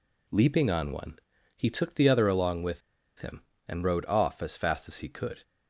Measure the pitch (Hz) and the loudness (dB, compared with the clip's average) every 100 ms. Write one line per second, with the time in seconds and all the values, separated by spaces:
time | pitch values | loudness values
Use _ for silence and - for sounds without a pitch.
0 | _ _ _ 98 135 160 127 85 76 67 | _ _ _ 2 4 4 2 0 -2 -6
1 | - - _ _ _ _ 120 - 170 - | -10 -16 _ _ _ _ -2 0 -4 4
2 | 139 123 104 92 90 87 87 87 _ _ | 4 6 4 4 0 0 -4 -6 _ _
3 | _ _ - - _ _ - 85 90 87 | _ _ -12 -12 _ _ -10 -4 0 0
4 | - 107 87 - 82 - 85 78 - - | 0 0 0 -2 -10 -4 -2 -2 -6 -10
5 | 71 - 120 - _ _ | -10 -8 -8 -8 _ _